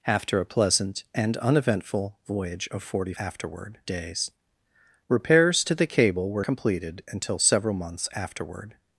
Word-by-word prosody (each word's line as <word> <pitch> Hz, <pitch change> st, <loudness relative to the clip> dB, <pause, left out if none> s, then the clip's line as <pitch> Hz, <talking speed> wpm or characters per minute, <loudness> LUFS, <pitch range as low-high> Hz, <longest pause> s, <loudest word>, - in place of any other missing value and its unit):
after -, -, +1 dB
a -, -, -3 dB
pleasant 95 Hz, 0 st, +2 dB
and 115 Hz, 0 st, -1 dB
uneventful 105 Hz, -7 st, 0 dB
voyage 95 Hz, -4 st, -5 dB
of 100 Hz, -1 st, -8 dB
forty 95 Hz, -2 st, -4 dB
afterward 110 Hz, +2 st, -9 dB
days. 85 Hz, -3 st, -4 dB, 0.8 s
Repairs 165 Hz, -, +6 dB
to 170 Hz, -, 0 dB
the 170 Hz, +1 st, +2 dB
cable 100 Hz, -, +2 dB
were 100 Hz, -1 st, -3 dB
completed 100 Hz, -10 st, -3 dB
until -, -, -5 dB
several 110 Hz, -2 st, +5 dB
months 85 Hz, -2 st, -5 dB
afterward. -, -, -9 dB
100 Hz, 135 wpm, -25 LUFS, 95-120 Hz, 0.8 s, Repairs